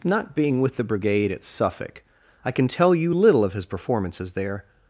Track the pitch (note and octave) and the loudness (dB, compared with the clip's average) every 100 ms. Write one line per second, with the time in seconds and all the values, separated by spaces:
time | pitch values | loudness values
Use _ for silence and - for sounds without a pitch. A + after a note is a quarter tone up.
0 | F3 G#3 - - D3 B2+ C3 - A2 G#2+ | -2 -2 -4 -2 0 2 0 -2 -4 -2
1 | G#2 G#2 G2+ F#2 - - G2+ - - - | 2 2 0 -4 -8 -2 -2 -2 -14 -16
2 | _ _ _ _ B2+ B2+ B2+ - F3+ E3+ | _ _ _ _ -4 0 -2 2 2 4
3 | E3+ F3 A3 C#3+ G2+ G2+ F2+ F#2 - A#2 | 2 4 4 6 2 -2 -8 -10 -4 -2
4 | F#2 - F#2 G2 G2 G2+ - _ | -2 -6 -8 -6 -6 -8 -12 _